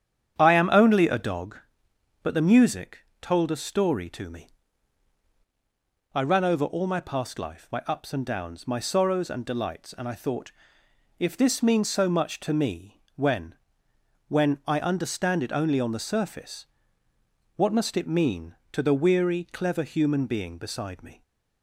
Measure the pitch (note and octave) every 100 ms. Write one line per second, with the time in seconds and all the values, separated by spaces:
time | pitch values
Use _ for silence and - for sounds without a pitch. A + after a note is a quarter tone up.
0 | _ _ _ - D#3 E3+ F3 G3 A3+ G#3
1 | E3 A#2 G#2+ F2+ F#2+ - _ _ _ _
2 | _ _ - D#3+ E3 A#3+ A#3 F#2 - -
3 | _ _ - F3+ D#3+ D3+ - - F#3+ A#2
4 | F2 - F2+ E2 - _ _ _ _ _
5 | _ _ _ _ _ _ _ _ _ _
6 | _ C#3+ C3+ F#3+ F3+ E3 C#3+ E3+ F#3 F3+
7 | - C3+ B2 - D#2+ D#2+ - A#2+ - D#3
8 | - C#3 B2 G#2 F2 E2+ - A#2+ - F#3+
9 | F#3 F#3 F3 B2 A#2 A#2+ G2+ E2 - -
10 | A#2+ A2+ D3 B2+ - _ _ _ _ _
11 | _ _ F3 - C4+ - A#3 A3+ G#3 -
12 | F#3 E3+ D3+ - - D3+ C#3 E2+ G2 _
13 | _ - C#3 A2+ E2 - _ _ _ _
14 | _ _ _ D3 D3 C#3+ - D3 F3 F#3
15 | D#3+ - F#3 F3+ B2 C#3+ D#3+ C#3 A#2+ A2+
16 | - A3 F#3+ - - - - _ _ _
17 | _ _ _ _ _ - G3+ A3 G#3 -
18 | E3 E3 D#3 F2+ E2 _ _ - C#3+ C#3
19 | F3+ F3+ F3+ F3 E3+ - F3+ E3+ C#3+ D#3+
20 | D3+ C#3+ B2 A2+ F2+ E2+ F2+ - G2+ F2+
21 | - - _ _ _ _